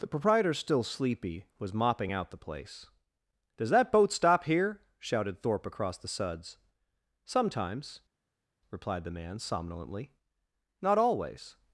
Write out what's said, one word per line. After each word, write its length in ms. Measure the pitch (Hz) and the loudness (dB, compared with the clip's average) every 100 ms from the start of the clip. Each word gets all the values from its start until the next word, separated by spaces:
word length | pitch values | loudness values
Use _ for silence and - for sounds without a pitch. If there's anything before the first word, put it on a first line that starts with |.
The 60 | - | -4
proprietor, 480 | 151 190 226 190 | 0 4 4 4
still 260 | 147 - 139 | 0 2 2
sleepy, 640 | 113 - 131 117 95 85 - _ | 2 -2 0 0 -4 -8 -14 _
was 160 | 101 | -6
mopping 360 | 107 120 117 98 | 0 2 2 -2
out 220 | 98 87 | -4 -6
the 60 | 82 | -12
place. 480 | - 73 65 - - _ _ _ _ _ _ - | -10 -10 -12 -18 -20 _ _ _ _ _ _ -6
"Does 120 | 113 | 2
that 220 | 214 220 | 4 6
boat 220 | 214 202 | 6 4
stop 320 | - 170 175 156 | 4 4 4 4
here?" 340 | 165 196 208 _ _ | 2 2 -4 _ _
shouted 440 | - 117 101 92 | -4 -2 -2 -2
Thorpe 240 | 120 101 104 | 0 0 -2
across 320 | - 98 90 | -4 -4 -4
the 100 | - | -10
suds. 500 | - 95 82 85 - _ _ _ _ _ _ - | -4 -4 -4 -12 -20 _ _ _ _ _ _ -2
"Sometimes," 720 | 254 220 120 90 117 - - _ _ _ _ _ _ _ | 0 0 0 -4 -6 -10 -18 _ _ _ _ _ _ _
replied 320 | 98 - 90 | -8 -4 -4
the 80 | 85 | -4
man 280 | 85 82 104 | -8 -8 -8
somnolently. 760 | - 95 85 85 65 101 139 _ _ _ _ _ _ _ | -4 -4 -4 -8 -8 -10 -10 _ _ _ _ _ _ _
"Not 160 | 185 208 | 2 4
always?" 600 | 240 143 73 - - - _ | 4 0 -4 -8 -18 -20 _